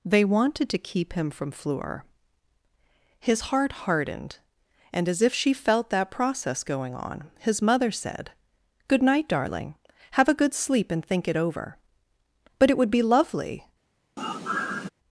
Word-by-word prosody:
They 210 -1 +5
wanted 255 +9 +2
to 195 - 0
keep 180 -1 -5
him 160 -4 -2
from 145 -1 -8
Fleur. 140 0 -6 1.1
His 230 -2 +1
heart 275 +1 0
hardened. - - -3 0.5
And, 175 0 -1
as 180 +3 0
if 240 +1 +6
she 275 +2 +2
felt 230 -4 +1
that 190 -1 0
process 250 - -2
going 130 -3 -5
on, 155 +2 -10
his 220 -2 -1
mother 235 +1 +3
said: - - -7 0.6
"Good 270 -2 +4
night, 280 +4 +4
darling. - - -3 0.4
Have 265 0 +5
a 310 - +6
good 290 -1 +2
sleep 255 - +1
and 165 -1 -3
think 180 -3 -2
it 165 - 0
over. 165 0 -3 0.8
But 270 +1 +7
it 265 - 0
would 250 -4 +3
be 240 +1 +3
lovely!" 250 +8 +1
225 Hz, 150 wpm, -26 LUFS, 175-265 Hz, 1.1 s, But